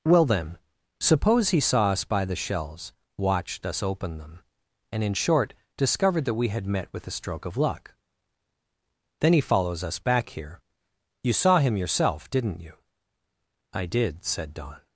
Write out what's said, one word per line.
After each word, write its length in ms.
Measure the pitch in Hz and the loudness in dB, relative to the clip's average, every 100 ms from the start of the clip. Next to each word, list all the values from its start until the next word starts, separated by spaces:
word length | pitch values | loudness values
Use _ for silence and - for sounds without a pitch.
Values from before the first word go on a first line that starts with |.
"Well, 220 | 156 175 | 6 4
then, 320 | 143 98 80 87 _ _ _ _ | 6 2 0 -12 _ _ _ _
suppose 500 | - 151 208 240 208 | 2 4 6 4 4
he 100 | 165 | 2
saw 320 | - 123 104 | 2 2 2
us 120 | 95 | 0
buy 200 | - 101 | 0 -2
the 100 | 92 | 0
shells, 580 | 90 - 92 76 82 - _ _ - | -4 -2 -4 -4 -10 -16 _ _ -2
watched 480 | 95 95 - - | 0 0 -4 -8
us 180 | 92 - | -6 -2
open 340 | 98 95 90 80 | -2 -2 -6 -8
them, 260 | 76 82 _ _ _ _ _ | -12 -16 _ _ _ _ _
and, 120 | 110 | -2
in 100 | 107 | -2
short, 400 | 98 - 156 107 - _ - | 0 2 2 2 -6 _ -2
discovered 480 | 139 - 190 170 | 0 2 2 2
that 80 | 127 | 0
we 140 | 113 120 | 0 0
had 160 | 104 | 0
met 260 | 98 101 - | -2 -2 -4
with 160 | 101 - | -10 -10
a 40 | |
stroke 340 | - - 82 | -10 -6 -6
of 120 | 90 98 | -6 -2
luck. 360 | 147 82 - _ _ _ _ _ _ _ _ _ _ _ _ _ | -2 -2 -12 _ _ _ _ _ _ _ _ _ _ _ _ _
Then 140 | 160 | 2
he 80 | 170 | 2
follows 420 | - 104 90 85 | 4 0 2 -4
us 160 | 85 - | -6 -4
back 300 | - 123 - | 0 0 -2
here 320 | - 73 82 _ _ _ _ _ _ | -12 -12 -16 _ _ _ _ _ _
you 100 | 123 | -2
saw 260 | 113 185 180 | 2 4 4
him 180 | 139 104 | 4 0
yourself, 520 | 90 - 147 76 - | -2 0 0 -2 -4
didn't 320 | 131 117 87 | -2 -2 -6
you?" 120 | 82 - _ _ _ _ _ _ _ _ _ | -12 -18 _ _ _ _ _ _ _ _ _
"I 120 | 92 | -6
did," 400 | 90 120 107 78 | -2 -2 -2 -4
said 280 | - - 76 | -6 -6 -6
Don. 260 | 73 71 71 _ | -10 -12 -16 _